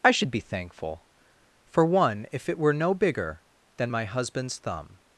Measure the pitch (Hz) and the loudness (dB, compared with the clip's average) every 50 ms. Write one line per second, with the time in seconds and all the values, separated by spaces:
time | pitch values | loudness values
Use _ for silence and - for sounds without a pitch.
0 | - 254 247 - - 131 117 107 - - 107 92 90 87 - - - 80 80 - | 6 4 4 4 0 0 -2 -4 -4 -4 -8 -8 -8 -10 -12 -8 -8 -8 -8 -10
1 | _ _ _ _ _ _ _ _ _ _ _ _ _ _ - 170 160 165 180 190 | _ _ _ _ _ _ _ _ _ _ _ _ _ _ 2 2 4 6 6 4
2 | 170 123 104 107 - - - 131 - - 175 175 156 151 147 151 160 180 196 185 | 4 4 2 -4 -8 -8 -10 -6 -4 -4 -2 2 2 2 2 4 0 0 2 2
3 | 214 180 135 110 87 78 78 - _ _ _ _ _ _ _ - 123 120 120 113 | 0 0 0 -2 -4 -6 -6 -10 _ _ _ _ _ _ _ -6 -4 -2 -2 -4
4 | 113 101 113 127 123 113 _ 131 127 127 - - - 110 90 78 78 82 98 _ | -4 -4 -4 -4 -4 -4 _ -6 -6 -6 -10 -8 -6 -6 -6 -6 -10 -14 -20 _
5 | _ _ _ | _ _ _